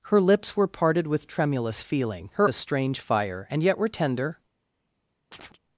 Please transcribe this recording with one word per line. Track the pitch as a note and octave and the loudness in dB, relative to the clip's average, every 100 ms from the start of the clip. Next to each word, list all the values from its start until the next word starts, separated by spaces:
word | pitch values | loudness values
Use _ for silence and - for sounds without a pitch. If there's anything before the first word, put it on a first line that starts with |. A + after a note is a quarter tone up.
Her | - G#3 | 4 4
lips | F#3 G3+ - - | 6 4 2 -2
were | |
parted | G3 - D#3+ D#3+ | -2 2 2 2
with | D#3 D3+ - | 0 -4 -4
tremulous | - D3+ C3 A#2 A2 | -2 0 0 -2 -6
feeling; | - D3 A#2+ F#2 F2+ | -4 -2 -2 -4 -8
her | - G3+ | 0 0
a | |
strange | - - C#3 C3+ C3 | 0 -2 -2 0 -4
fire, | - A2 G#2 F#2 G2 | 0 0 0 -6 -6
and | D3 | 0
yet | F3 F3+ | 0 0
were | A3 | -4
tender. | - D3+ B2 C#3+ - _ _ _ _ _ _ _ _ _ - - - _ | -2 -2 0 -4 -6 _ _ _ _ _ _ _ _ _ -14 -14 -18 _